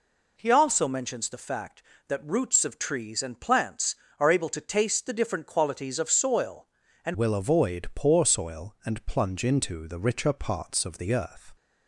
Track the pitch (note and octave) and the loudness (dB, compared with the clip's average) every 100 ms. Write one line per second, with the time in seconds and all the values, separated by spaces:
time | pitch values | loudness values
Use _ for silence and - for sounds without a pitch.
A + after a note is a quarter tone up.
0 | _ _ _ _ A3+ C4 D4+ - C#3+ C3 | _ _ _ _ 4 6 6 2 0 -2
1 | B2+ B2 - B2 - B2 F#2 - _ _ | -6 -8 -8 -10 -8 -8 -8 -16 _ _
2 | _ C#3 D3 G#3+ C4 - C#3+ - - C3+ | _ -6 -2 -2 2 0 0 -4 -6 -6
3 | G#2+ A2 C3 A#2+ - B3 A#2 - - - | -4 -6 -6 -8 2 2 2 -4 -6 -6
4 | _ _ D3 F3+ D#3+ D#3 - G#3 A3 - | _ _ 4 4 0 -6 -2 0 0 -2
5 | - A3 A#3 F3+ D3 E3+ D3 C3 C3+ C3 | -2 -2 -2 -2 -2 0 2 0 -6 -4
6 | D#3+ - C4 A3+ A2 E2 _ _ _ _ | 0 2 2 0 0 -6 _ _ _ _
7 | E3 F3 A#2 G2+ G2 E3 G#2 F2 - - | -6 0 2 2 2 4 4 0 -6 0
8 | C#3+ E3+ D3 - E2 D#2+ F2 _ - G#2+ | 4 6 4 2 -2 -10 -14 _ -6 -4
9 | - - G2 F#2 A#2+ C#3 - E2+ D#2+ E2+ | -2 0 0 0 2 2 0 -6 -8 -2
10 | G#2+ - D3+ C3+ - F2 - - F#2 - | -2 0 -2 -2 -4 -4 -4 -4 -6 -6
11 | F2+ A#2+ F2+ - - - _ _ | -2 -2 -4 -14 -20 -20 _ _